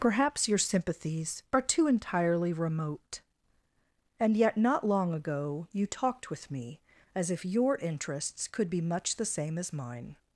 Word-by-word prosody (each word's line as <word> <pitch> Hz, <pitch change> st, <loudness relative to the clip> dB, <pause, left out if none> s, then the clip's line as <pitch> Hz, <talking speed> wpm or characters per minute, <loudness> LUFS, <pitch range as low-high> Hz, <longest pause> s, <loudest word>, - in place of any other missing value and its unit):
Perhaps 265 Hz, +3 st, +4 dB
your 210 Hz, -1 st, +4 dB
sympathies 165 Hz, -4 st, -1 dB
are 265 Hz, -, +6 dB
too 315 Hz, +5 st, +4 dB
entirely 175 Hz, -, +2 dB
remote; 160 Hz, -2 st, -4 dB, 1.0 s
and 220 Hz, -1 st, +4 dB
yet 220 Hz, 0 st, +4 dB
not 245 Hz, +6 st, +4 dB
long 195 Hz, -5 st, +2 dB
ago 150 Hz, 0 st, -4 dB
you 205 Hz, -2 st, 0 dB
talked 255 Hz, +3 st, -3 dB
with 155 Hz, -, -9 dB
me 135 Hz, +1 st, -9 dB, 0.3 s
as 185 Hz, -1 st, -1 dB
if 175 Hz, -1 st, -3 dB
your 245 Hz, +9 st, +3 dB
interests 150 Hz, -3 st, -4 dB
could 220 Hz, -5 st, -1 dB
be 180 Hz, 0 st, -2 dB
much 170 Hz, +2 st, -1 dB
the 225 Hz, -, -2 dB
same 160 Hz, -5 st, -2 dB
as 180 Hz, +1 st, -4 dB
mine. 120 Hz, -6 st, -9 dB
175 Hz, 155 wpm, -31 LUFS, 160-220 Hz, 1.0 s, are